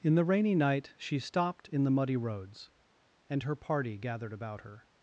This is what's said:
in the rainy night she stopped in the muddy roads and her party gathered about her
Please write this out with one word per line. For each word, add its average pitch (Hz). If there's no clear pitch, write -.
in 156
the 170
rainy 202
night 143
she -
stopped 175
in 139
the 135
muddy 135
roads 104
and 139
her 147
party 135
gathered 113
about 107
her 107